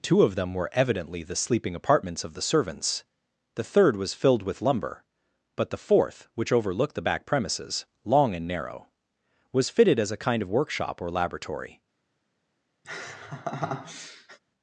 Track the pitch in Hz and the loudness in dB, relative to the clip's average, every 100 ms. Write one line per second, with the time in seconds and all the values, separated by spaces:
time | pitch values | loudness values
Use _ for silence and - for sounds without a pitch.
0 | - 202 135 95 92 92 87 127 131 95 | 4 4 6 4 -2 -2 -2 0 2 0
1 | 82 85 80 85 - 117 95 85 - 147 | -2 -8 -6 -6 0 -2 -2 -4 2 2
2 | 90 87 85 76 - 160 95 73 - - | 2 -8 -10 -8 0 0 0 -4 -6 -6
3 | _ _ _ _ _ - - 202 180 101 | _ _ _ _ _ -10 0 6 6 4
4 | 95 - 139 123 95 87 120 120 67 - | -4 2 4 4 0 -2 0 0 -4 -10
5 | _ _ _ _ _ - 107 98 - 202 | _ _ _ _ _ -6 -4 -6 2 4
6 | 73 - - - 113 120 104 90 147 - | 4 -4 -14 -6 2 2 2 -2 -2 -2
7 | 90 82 - 143 - - - - - _ | -2 -2 -2 -2 -2 -6 -6 -10 -10 _
8 | 104 139 131 85 85 87 62 62 - _ | 2 2 2 -2 -4 -6 -6 -12 -16 _
9 | _ _ _ _ _ 131 127 - 220 127 | _ _ _ _ _ -2 0 4 6 4
10 | 101 107 - 117 92 110 156 - 82 - | 0 -2 -2 0 0 -2 -2 -4 -6 -6
11 | 87 87 87 78 - 71 65 - _ _ | -4 -2 -2 -4 -8 -8 -10 -18 _ _
12 | _ _ _ _ _ _ _ _ - - | _ _ _ _ _ _ _ _ -16 -14
13 | - - - 139 - 139 139 143 - - | -14 -16 -16 -10 -10 -6 -6 -8 -10 -16
14 | - - _ - _ _ | -18 -20 _ -20 _ _